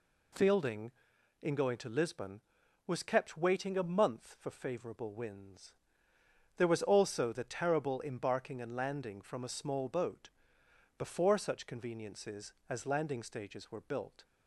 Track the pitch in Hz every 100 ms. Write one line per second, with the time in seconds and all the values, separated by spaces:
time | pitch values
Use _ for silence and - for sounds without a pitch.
0 | _ _ _ - 196 202 135 107 107 _
1 | _ _ _ _ - 143 131 120 120 117
2 | 165 - 95 101 _ _ _ _ - 170
3 | - 226 - - 175 185 196 190 175 180
4 | 202 113 - - 147 - 143 120 117 107
5 | 110 101 117 98 98 92 - _ _ _
6 | _ _ _ _ _ - 175 170 - 202
7 | 190 - 120 113 120 - 170 160 139 131
8 | 147 127 135 127 - 131 117 123 131 143
9 | 123 101 - 131 123 - 139 135 127 170
10 | 143 - - _ _ _ _ _ _ _
11 | 143 - 180 208 - 127 - 123 117 113
12 | 107 90 - 104 104 _ _ 123 135 143
13 | 156 127 - 123 101 104 - 107 - 135
14 | 98 - - _